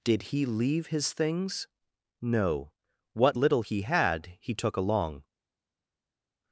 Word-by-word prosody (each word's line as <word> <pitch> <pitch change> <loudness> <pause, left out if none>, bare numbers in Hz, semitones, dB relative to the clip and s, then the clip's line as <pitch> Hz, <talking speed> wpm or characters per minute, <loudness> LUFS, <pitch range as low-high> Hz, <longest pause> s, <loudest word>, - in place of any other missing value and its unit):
Did 115 +2 +1
he 140 -1 +1
leave 130 +8 0
his 150 -3 0
things?"" 170 +5 -2 0.5
No. 100 - 0 0.4
What 125 +3 +5
little 140 -2 +4
he 105 -1 -3
had 90 -2 +1
he 120 - -4
took 110 0 -2
along." 95 -8 -1
115 Hz, 120 wpm, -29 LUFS, 95-145 Hz, 0.5 s, What